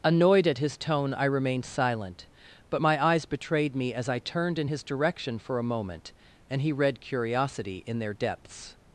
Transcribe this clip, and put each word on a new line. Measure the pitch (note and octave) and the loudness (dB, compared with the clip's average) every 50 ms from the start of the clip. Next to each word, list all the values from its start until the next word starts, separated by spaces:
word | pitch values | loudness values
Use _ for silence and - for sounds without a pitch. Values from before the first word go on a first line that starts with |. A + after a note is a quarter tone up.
| - | 4
Annoyed | D#3+ E3 E3 E3+ F#3 G3 G3 F3 | 4 6 6 8 8 8 6 6
at | F3 C#3 | 4 2
his | A#2+ D3 C#3+ - | 2 -2 -2 -2
tone | - - D#3+ D#3 C#3+ C#3 C#3 C3 | -4 -2 0 0 2 0 0 0
I | - C#3 | 0 0
remained | C#3 C#3 C#3 C3+ C3 C3 B2+ B2 | 2 2 2 0 0 -2 -2 -4
silent, | - - - C3 B2 A#2+ A2 G2+ F#2 F2+ - - - _ - - - - - - - | -4 -2 0 2 2 2 -2 -6 -10 -12 -14 -20 -20 _ -20 -20 -20 -20 -20 -8 -4
but | - D3 | -2 2
my | D#3 D#3 D#3 C#3+ C#3+ | 4 2 4 4 4
eyes | E3 E3+ E3 - | 4 4 2 0
betrayed | - D3 C#3 - - E3 D3+ D3+ D3 B2+ | -2 -8 -8 -2 -2 0 0 0 0 -2
me | C3+ B2+ B2+ A2 | -2 -4 -2 -2
as | B2 A#2+ | -4 -2
I | C3+ B2+ A#2+ | -2 -2 -4
turned | - - - E3+ E3+ F3 E3+ | -4 -4 -4 -2 -2 0 -2
in | E3 D3+ | -2 -2
his | C3+ D3+ C#3+ - | -2 -4 -6 -6
direction | - C#3+ C3+ D3 E3+ F3 - - C3+ A#2 A2 | -6 -2 0 0 0 -2 -2 -8 -8 -8 -8
for | - - C3 A#2+ | -6 -4 -4 -2
a | A#2+ | -2
moment | A#2+ A#2+ A2+ G#2 F#2+ E2+ D#2+ _ - - _ - - - _ - _ | -2 -2 -2 -4 -6 -8 -10 _ -18 -20 _ -20 -20 -20 _ -10 _
and | C3 C#3 | -4 -2
he | C#3 D#3+ | 0 -2
read | D3 C3+ C#3+ C#3 C3 - | 0 2 2 0 0 -2
curiosity | - - C#3 B2+ A#2 A2+ A#2+ B2+ C3+ C3+ - - G#2 G2 F#2+ F#2 - | -8 -6 -4 -2 -2 0 0 0 0 -2 -4 -8 -8 -8 -8 -8 -6
in | - A#2 A#2 | -6 -4 -4
their | A2 G#2 G2+ | -4 -4 -4
depths. | - B2 A2 F2+ - - - - - - - - _ _ - | -2 -2 -4 -4 -6 -12 -20 -18 -18 -18 -18 -20 _ _ -20